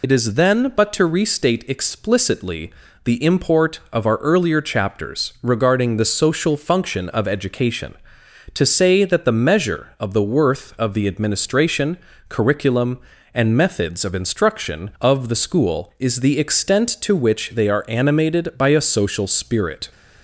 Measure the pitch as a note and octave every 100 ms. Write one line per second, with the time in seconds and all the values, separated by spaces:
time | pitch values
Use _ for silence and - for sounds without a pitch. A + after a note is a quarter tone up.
0 | B2+ C3 A2+ A2 F3+ A3 C4 B3 G#3 -
1 | F3 E3+ G#3 - C3+ A#2 - C3+ - -
2 | - A#3 - A#2 F#2 E2 D#2+ - - -
3 | - A#2+ D3+ F3+ F#3 D#3+ D#3+ - - A#2+
4 | G#2+ A2 C#3+ F3+ E3+ D#3 C#3+ A#2+ G2 -
5 | C#2+ - - - A#2+ A#2 B2+ B2+ B2 A2+
6 | A2 - D#3 D#3 E3 D3 - F#3 - F#2+
7 | F2+ - G2 G2+ F#2+ - A#2+ - C2 -
8 | - - - - - - C#3 - F#3 F#3+
9 | G3 E3+ - A2+ C3 G#3 B2 - - _
10 | G#2 G#2+ G2+ C3+ C#3+ C3+ - - A2+ G#2
11 | G2+ F2+ G#2+ G2+ - B2+ D#3+ - D3 F3
12 | - - - - A2+ C#3 C3+ B2 B2 B2+
13 | - - _ - A2 A#2 F#3 - E2 F2
14 | G2 F#2 F#2 - G#3+ - - D#2 G2 -
15 | B2 C#3 A#2+ A#2 - F3+ G2 D#2 E2+ _
16 | C3 B2 C3+ C#3 D3 - - G3 A#3 -
17 | - F#3+ A#2 A2 - A#2 G#2 G2+ - A2+
18 | C#3 D3+ D#3+ E3+ E3 - C3+ D3+ - -
19 | G2+ - G2 - - A#2 F2 - - _
20 | _ -